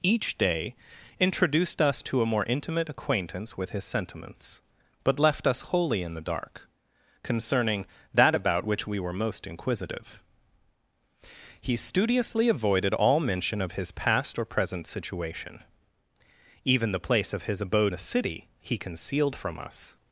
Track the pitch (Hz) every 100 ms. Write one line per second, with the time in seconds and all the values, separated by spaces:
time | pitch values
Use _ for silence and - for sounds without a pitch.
0 | 180 220 - - 95 82 90 - - -
1 | - - 185 - 165 147 180 - 147 -
2 | - 131 113 110 - 131 160 165 160 -
3 | - 117 87 92 110 - 92 101 - 117
4 | 92 82 - - - - _ _ _ _
5 | 127 135 151 143 139 123 - 180 170 104
6 | 87 82 82 82 - - - _ _ _
7 | _ _ - 117 - 131 113 104 95 -
8 | _ 120 139 151 95 87 107 104 - 101
9 | 90 90 110 - 87 85 - 113 92 -
10 | - - _ _ _ _ _ _ _ _
11 | _ _ - - - - - 120 - 185
12 | 226 247 233 220 233 156 110 95 98 104
13 | 110 147 143 92 - 104 92 - 90 -
14 | - 113 139 - 113 - 92 90 82 101
15 | - 87 82 - - - - _ _ _
16 | _ _ _ _ - - 135 127 110 95
17 | - 117 98 95 - 95 95 107 104 87
18 | - 247 101 80 - _ - 113 - 82
19 | - 139 143 - 87 82 - - - _
20 | _